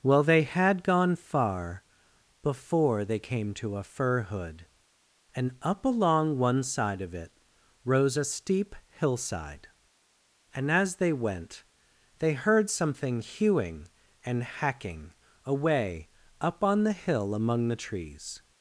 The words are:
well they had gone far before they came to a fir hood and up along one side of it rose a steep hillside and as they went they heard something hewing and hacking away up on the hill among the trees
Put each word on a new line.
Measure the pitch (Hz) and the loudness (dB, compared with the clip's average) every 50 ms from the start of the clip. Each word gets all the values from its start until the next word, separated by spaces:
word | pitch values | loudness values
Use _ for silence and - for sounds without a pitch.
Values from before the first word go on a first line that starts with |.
| - | 6
well | 131 139 143 147 | 6 6 6 6
they | 156 160 160 | 6 6 4
had | 151 - - 175 185 190 202 180 - | 4 2 2 4 4 4 4 2 2
gone | - 180 180 180 180 175 | 2 2 4 4 2 0
far | - - - - 147 123 104 95 90 87 85 90 95 _ _ _ _ _ _ _ _ _ _ _ _ | -2 -4 -2 0 0 2 2 0 -2 -6 -6 -8 -10 _ _ _ _ _ _ _ _ _ _ _ _
before | - 151 135 - - - 170 165 156 139 110 104 104 | -4 -4 -4 -4 -6 0 2 2 4 4 2 0 0
they | 95 110 104 | -2 -2 -4
came | - - 123 117 104 104 101 | -2 -4 -4 -2 -2 -4 -6
to | - - 107 101 | -6 -6 -6 -6
a | 101 98 | -6 -8
fir | - - - 135 127 123 123 | -10 -6 -2 0 0 0 0
hood | 110 90 107 95 87 82 80 85 87 _ _ _ _ _ _ _ _ _ _ _ _ _ - | -2 -4 -6 -8 -8 -8 -12 -14 -20 _ _ _ _ _ _ _ _ _ _ _ _ _ -6
and | - 123 127 127 - | -4 -4 -4 -4 -4
up | - 160 190 - - | -4 -4 -4 -2 -2
along | 269 247 226 196 170 160 156 156 156 147 127 | -2 2 2 4 4 4 4 2 2 2 2
one | 123 123 123 135 | 2 2 2 2
side | 127 127 - - 113 104 98 92 | 0 -2 -2 -2 -2 -2 -2 -4
of | 98 87 87 | -6 -8 -8
it | 87 82 - _ _ _ _ _ _ _ _ _ _ _ | -10 -12 -12 _ _ _ _ _ _ _ _ _ _ _
rose | 120 131 135 139 139 131 | 2 4 4 4 4 2
a | 151 143 | 0 -2
steep | - - - _ - 190 190 202 - - - _ _ | -2 -6 -8 _ 0 0 0 0 -4 -8 -20 _ _
hillside | _ - 165 139 123 120 - - - 85 80 71 73 - - - _ _ _ _ _ _ _ _ _ _ _ _ _ _ _ _ - | _ -2 0 0 0 -2 -4 -6 -8 -8 -8 -10 -14 -16 -18 -20 _ _ _ _ _ _ _ _ _ _ _ _ _ _ _ _ -6
and | 135 135 143 | -4 -2 0
as | 160 180 196 185 175 | 2 2 0 0 -2
they | - 185 175 | 0 0 0
went | 156 131 117 107 95 87 82 - - - _ _ _ _ _ _ _ _ _ _ _ _ | 0 0 -2 -2 -2 -4 -10 -12 -16 -20 _ _ _ _ _ _ _ _ _ _ _ _
they | 160 160 151 | -2 -2 -2
heard | 127 - 208 220 220 214 202 | 0 2 4 4 4 4 2
something | - - 175 151 135 - - 131 123 117 | -2 -2 -2 -2 -2 -2 -4 -2 -2 -4
hewing | 110 - - - 214 214 196 151 101 85 82 76 78 - _ _ _ _ _ _ - | -4 -8 -4 0 2 2 2 2 0 -2 -6 -12 -14 -18 _ _ _ _ _ _ -6
and | 123 123 120 | -4 -4 -4
hacking | 120 - - - 151 143 127 - - 98 82 78 78 82 _ _ _ _ _ _ _ | -4 -6 -6 -2 -2 -2 -2 -4 -10 -12 -12 -12 -16 -18 _ _ _ _ _ _ _
away | 131 139 139 147 160 151 135 110 95 85 80 78 _ _ _ _ - _ _ | -4 -2 0 2 2 2 2 0 -2 -6 -8 -12 _ _ _ _ -20 _ _
up | - 170 - - | -4 -4 -2 0
on | 208 196 202 208 | 0 2 2 2
the | 214 220 | 2 0
hill | 202 - - 202 160 113 101 101 107 | 0 -2 -2 -2 0 0 0 -2 -2
among | 107 113 117 120 117 117 117 | 0 0 0 0 0 0 -2
the | 117 | -2
trees | - - - 110 92 82 76 71 73 - - - - _ _ _ _ | -4 -6 -8 -8 -8 -8 -10 -14 -16 -16 -16 -16 -16 _ _ _ _